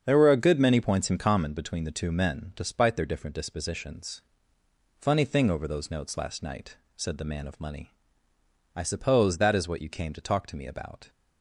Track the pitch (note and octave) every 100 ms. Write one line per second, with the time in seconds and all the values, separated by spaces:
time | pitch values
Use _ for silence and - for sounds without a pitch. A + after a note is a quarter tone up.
0 | - C#3+ D3+ C3+ E3+ D#3 C3 B2 - F#2+
1 | - F#2 G#2+ G#2 D2+ D2+ - E2+ D#2 -
2 | F2 E2+ F#2 C2+ F#2 - G#2+ - A#2+ A2+
3 | D#2 D#2 D2+ D2 - D#2 E2+ E2 D2+ E2
4 | - - _ _ _ _ _ _ _ _
5 | - D3+ C3+ C#3+ A#2+ E2 D2+ D2+ - D#2
6 | C#2+ - C#2+ - D#2+ C2 - - _ -
7 | - D2+ D2+ D2 C#2+ - D#2 D2 - _
8 | _ _ _ _ _ _ _ - F2 G2
9 | - C3 G2+ E2 G#2 G#2 E2 E2 D#2 -
10 | E2 D2+ - G2+ - D2 C2+ - - -
11 | - _ _ _